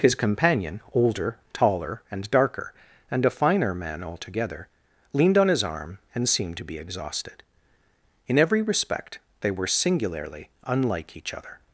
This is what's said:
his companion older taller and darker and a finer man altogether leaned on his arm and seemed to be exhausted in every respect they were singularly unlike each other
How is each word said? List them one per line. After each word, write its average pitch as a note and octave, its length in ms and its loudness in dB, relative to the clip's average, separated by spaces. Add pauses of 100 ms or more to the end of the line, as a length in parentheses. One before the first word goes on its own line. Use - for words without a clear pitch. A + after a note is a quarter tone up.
his B2+ 140 6
companion G#2 640 0 (120)
older A2+ 440 2 (160)
taller F#2+ 560 2
and G2 220 -8
darker - 420 0 (380)
and B2+ 120 0
a B2+ 60 4
finer D3 460 2
man E2+ 280 -8
altogether F2+ 640 -8 (460)
leaned F3+ 240 6
on G3 100 6
his E3+ 160 2
arm D#2 360 -8 (160)
and A#2+ 140 0
seemed E2+ 280 -2
to F2 60 -12
be D#2+ 140 -10
exhausted D#2+ 680 -10 (840)
in B2+ 120 2
every E3+ 240 4
respect - 580 -4 (220)
they G2+ 100 0
were F#2 160 -2
singularly E2 800 -2 (180)
unlike B2 520 0
each - 160 -10
other - 260 -14 (140)